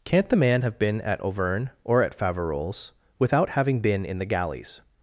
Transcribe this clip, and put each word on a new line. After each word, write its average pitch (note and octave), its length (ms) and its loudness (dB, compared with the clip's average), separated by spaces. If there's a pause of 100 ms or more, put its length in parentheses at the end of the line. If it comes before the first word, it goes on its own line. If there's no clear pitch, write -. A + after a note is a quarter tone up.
can't F#3+ 260 2
the C4 60 4
man B2 280 4
have A#2 180 -2
been G#2+ 220 2
at G2+ 200 -4
Auvergne, G2 480 -2 (140)
or A#2+ 200 2
at - 140 -4
Faverolles, F2 760 -4 (280)
without C#3 320 2
having C3+ 300 0
been G2+ 240 0
in F#2 140 -6
the F#2+ 60 -2
galleys? F2 560 -4 (220)